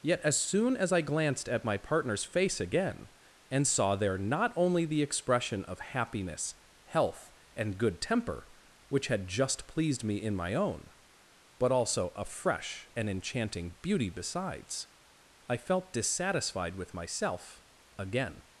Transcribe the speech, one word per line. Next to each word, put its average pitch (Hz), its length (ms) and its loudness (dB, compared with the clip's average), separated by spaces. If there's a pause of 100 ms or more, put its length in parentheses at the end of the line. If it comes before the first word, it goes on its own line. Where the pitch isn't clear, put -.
Yet 165 200 2
as 147 180 4
soon 233 360 4
as 185 160 0
I 180 100 6
glanced 147 460 2
at 117 160 0
my 104 140 2
partner's 127 460 0
face - 360 2
again, 127 500 0 (400)
and 139 180 2
saw 101 280 4
there 98 220 2
not 143 380 0
only 175 300 4
the 151 180 2
expression 120 640 2
of 92 140 -10
happiness, - 760 -4 (280)
health, - 500 0 (220)
and 104 220 -2
good 104 240 2
temper 220 460 0 (400)
which 139 200 0
had 101 200 0
just 113 400 0
pleased 160 360 0
me 104 180 0
in 107 140 0
my 90 180 -2
own, 135 380 -2 (680)
but 123 120 4
also 117 380 2
a 101 160 -6
fresh - 680 -4
and 107 160 -2
enchanting 95 720 -4
beauty 160 280 0
besides, - 760 -8 (600)
I 123 80 2
felt 185 380 -2
dissatisfied 117 840 -2
with 95 180 -8
myself 90 680 -6 (340)
again. 101 460 -2 (180)